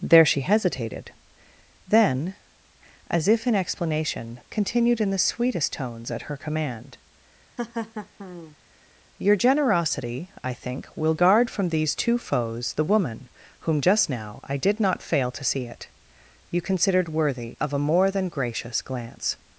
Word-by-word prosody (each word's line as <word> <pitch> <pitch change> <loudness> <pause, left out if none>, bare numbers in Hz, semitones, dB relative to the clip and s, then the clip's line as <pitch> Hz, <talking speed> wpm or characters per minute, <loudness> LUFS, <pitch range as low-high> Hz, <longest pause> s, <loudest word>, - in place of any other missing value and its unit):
There 165 -1 +8
she 145 - +3
hesitated; 175 - -1 0.8
then, 190 -5 +3 0.8
as 170 0 +1
if 225 +2 +4
in 245 - +3
explanation, 155 - -2
continued 235 +3 +1
in 205 -3 +1
the 195 - -1
sweetest 235 - +1
tones 120 -3 -6
at 115 -1 -5
her 150 - -6
command: 140 -4 -5 2.2
"Your 205 +1 +4
generosity, 180 - +1
I 130 -1 -2
think, 125 +1 -7
will 160 0 +1
guard 200 +8 +5
from 190 -5 -2
these 155 -2 0
two 235 0 +2
foes 120 - -3
the 155 - +1
woman 150 - 0 0.3
whom 155 -3 0
just 185 0 +4
now 110 -4 -6
I 140 0 -4
did 205 +9 +1
not 195 -4 +1
fail 125 -3 0
to 135 +2 -9
see 130 -2 0
it 120 - -12 0.6
you 175 - 0
considered 185 -1 +2
worthy 140 -7 -2
of 145 +1 -2
a 140 - 0
more 175 +7 +3
than 190 -2 -1
gracious 120 -5 -3
glance. 120 -3 -4
155 Hz, 145 wpm, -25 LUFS, 130-195 Hz, 2.2 s, There